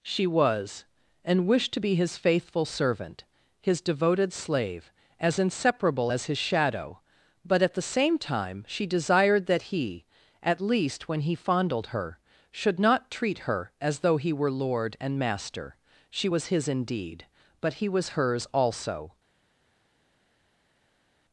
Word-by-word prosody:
She 200 - 0
was 140 - +1 0.4
and 180 +1 +2
wished 240 +2 +3
to - - -1
be 205 -2 +1
his 175 -1 0
faithful 170 -1 +1
servant, 140 - -3 0.4
his 185 -6 +1
devoted 175 +4 +2
slave, 115 - -3 0.3
as 170 +1 +1
inseparable 185 - +2
as 125 0 -2
his 150 - -2
shadow, 145 - 0 0.4
but 185 0 +3
at 180 - +4
the 185 - -3
same 290 - +2
time 100 - -5
she 210 - -4
desired 185 +3 +4
that 180 -3 +2
he, 110 - -5 0.4
at 170 +2 +1
least 195 - 0
when 155 -2 -1
he 165 +4 0
fondled 180 - 0
her, - - -6 0.3
should 200 -4 0
not 255 +5 +4
treat 210 -8 -3
her 105 -4 -4
as 145 0 -1
though 170 -3 +4
he 165 +2 -1
were 145 -1 0
lord 125 -5 -2
and 135 +1 -3
master. 115 -7 -4 0.3
She 195 - -1
was 170 -4 0
his 165 -6 +1
indeed, 110 - -4 0.3
but 160 -1 -1
he 210 - -2
was 185 -3 -1
hers 120 -6 0
also. 125 -4 -1
165 Hz, 145 wpm, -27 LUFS, 130-185 Hz, 0.4 s, at